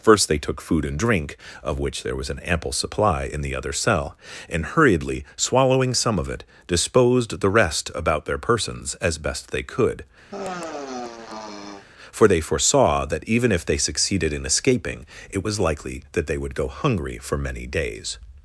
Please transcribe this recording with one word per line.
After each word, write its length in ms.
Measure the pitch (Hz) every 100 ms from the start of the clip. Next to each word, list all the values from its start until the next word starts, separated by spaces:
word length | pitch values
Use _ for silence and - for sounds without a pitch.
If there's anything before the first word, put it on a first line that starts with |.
First 260 | - 107 -
they 120 | 76
took 200 | - -
food 240 | - 82
and 140 | 73 73
drink, 400 | 117 98 71 - - -
of 180 | - 69
which 220 | 69 -
there 140 | -
was 160 | 65 65
an 80 | 69
ample 320 | - 85 65
supply 540 | - - - 104 73
in 160 | 64 73
the 140 | 69
other 160 | 65 67
cell, 460 | 67 - 92 69 - - - -
and 160 | 82
hurriedly 580 | 80 - 147 82 67 64 -
swallowing 580 | - - 123 131 131 127
some 240 | 120 123 98
of 120 | 65
it, 140 | 60 - -
disposed 720 | - 87 - 127 123 127 113 82
the 100 | 98
rest 420 | 110 87 - -
about 320 | - 82 78
their 140 | - 67
persons 560 | - 117 - 62 67
as 240 | - 90 78
best 320 | 73 65 -
they 120 | 65
could, 400 | 65 - 95 - - _ - 196 190 180 170 147 135 127 120 117 110 110 107 101 101 101 - - -
for 160 | - 110
they 140 | 85
foresaw 680 | - 73 - 143 107 71 69
that 180 | 80
even 280 | - 117 120
if 120 | -
they 140 | - 73
succeeded 540 | - 73 - 98 80
in 140 | 71 67
escaping, 600 | - - 123 - 60 - - -
it 160 | 98
was 160 | 107 104
likely 440 | 85 78 64 64 -
that 140 | 87 76
they 100 | 73
would 180 | 69 65
go 120 | 67
hungry 500 | - - 101 67 58
for 200 | - 73
many 280 | 67 62 62
days. 520 | 87 65 53 - - - -